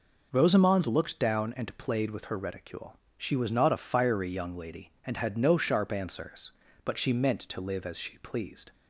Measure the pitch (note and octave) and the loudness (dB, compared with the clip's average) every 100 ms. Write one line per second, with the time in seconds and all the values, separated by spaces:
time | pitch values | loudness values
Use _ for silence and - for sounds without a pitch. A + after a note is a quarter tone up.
0 | _ _ _ C3 E3+ F#3+ F#3 F#3+ B2+ A#2+ | _ _ _ 4 8 8 8 6 4 0
1 | D#3+ - A2+ A2 A2 B2 A2 - - A2 | 0 0 0 2 -2 -4 -8 -6 -4 -2
2 | G#2+ G#2+ - G2+ F#2 - - - - - | -2 -4 -6 -6 -6 -8 -12 -12 -12 -18
3 | _ _ - C3+ A#2 A#2 D3+ C3 - B2 | _ _ -2 -2 0 2 2 2 0 2
4 | B2+ G#2 F2+ F#2 F2 F2 E2 E2+ F#2 _ | 2 2 -2 -4 -6 -8 -10 -12 -16 _
5 | - A#2 A#2 G#2 C3+ E3+ - A#2 G2+ G2+ | -10 -6 -4 2 2 4 2 -2 -2 -4
6 | F#2 - E2 - - _ _ _ - - | -4 -8 -10 -10 -12 _ _ _ -6 -2
7 | - A#2+ C3+ A2+ - - F#2 F#2+ F2+ E2+ | 0 0 0 -2 -6 -6 -4 -4 -4 -6
8 | - - - A#2+ F#2 - - _ | -8 -12 -8 -6 -6 -10 -14 _